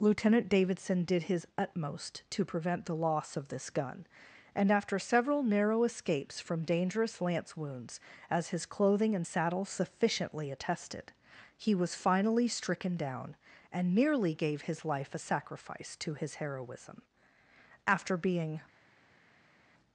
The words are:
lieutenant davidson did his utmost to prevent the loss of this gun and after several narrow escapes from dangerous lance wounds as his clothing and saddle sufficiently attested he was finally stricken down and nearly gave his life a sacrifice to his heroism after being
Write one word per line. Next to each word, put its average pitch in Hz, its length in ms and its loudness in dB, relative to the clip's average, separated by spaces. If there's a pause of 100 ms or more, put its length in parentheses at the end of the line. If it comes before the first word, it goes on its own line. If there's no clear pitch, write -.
lieutenant 214 480 4
davidson 185 540 2
did 175 200 2
his 175 220 -2 (140)
utmost 165 720 -6
to - 120 0
prevent 175 440 -2
the 170 80 -2
loss 160 420 0
of 139 120 -6
this - 200 -8
gun - 380 -4 (480)
and 202 160 4
after 202 260 2
several 262 460 2
narrow 214 400 4
escapes 180 580 -2
from 165 240 -4
dangerous 185 560 0
lance 175 340 -2
wounds 135 440 -10 (280)
as 165 220 0
his 165 160 -4
clothing 208 480 4
and 175 140 -2
saddle 175 400 0
sufficiently 165 880 -2
attested - 580 -6 (460)
he 214 180 2
was 175 200 0
finally 220 520 2
stricken 180 480 -2
down 139 400 -6 (380)
and 180 200 2
nearly 233 420 4
gave 151 280 -2
his 160 220 -6
life 139 280 -4
a 160 60 -6
sacrifice - 800 -6
to 160 140 -6
his 147 220 -6
heroism 131 680 -10 (840)
after 190 320 0
being 160 440 -2 (1300)